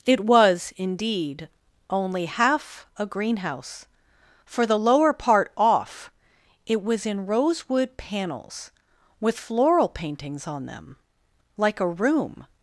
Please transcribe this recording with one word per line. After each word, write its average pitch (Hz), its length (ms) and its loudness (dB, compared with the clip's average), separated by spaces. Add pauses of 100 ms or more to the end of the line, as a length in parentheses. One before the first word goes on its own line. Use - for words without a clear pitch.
It 254 160 4
was, 214 560 4
indeed, 185 680 -4 (420)
only 185 360 -2
half 254 640 0 (100)
a 208 80 -2
greenhouse, 190 800 -6 (600)
for - 200 -2
the 214 140 2
lower 277 340 4
part 214 440 2
off 202 540 0 (560)
it 220 160 0
was 214 220 -2
in 202 220 -4
rosewood 262 720 0
panels, - 760 -8 (480)
with 226 200 0
floral 269 500 2
paintings 147 580 -8
on 143 200 -8
them, 123 300 -16 (600)
like 214 240 0
a 180 100 2
room. 190 560 0 (160)